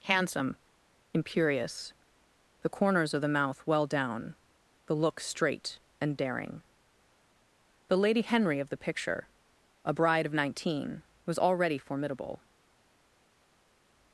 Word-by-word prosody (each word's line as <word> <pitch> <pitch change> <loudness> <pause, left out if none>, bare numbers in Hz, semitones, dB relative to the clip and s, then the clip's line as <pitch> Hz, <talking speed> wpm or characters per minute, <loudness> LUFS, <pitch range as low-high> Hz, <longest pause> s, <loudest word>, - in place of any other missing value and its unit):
Handsome, 185 -8 +2 0.6
imperious, 160 -2 0 0.7
the 160 - 0
corners 175 -5 +3
of 145 - +1
the 150 - +1
mouth 140 -2 +1
well 155 -1 +4
down, 135 -6 -2 0.5
the 160 - +1
look 155 0 +1
straight - - -1 0.2
and 145 0 -1
daring 135 -3 -4 1.2
the 185 - +4
Lady 215 +4 +5
Henry 215 -10 +3
of 140 - -6
the - - -5
picture, - - -3 0.6
a 150 - 0
bride 160 +1 +4
of - - -10
nineteen, 150 +2 -1 0.2
was 170 -1 -1
already 175 -4 +4
formidable. 140 0 -6
155 Hz, 115 wpm, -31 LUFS, 140-175 Hz, 1.2 s, Lady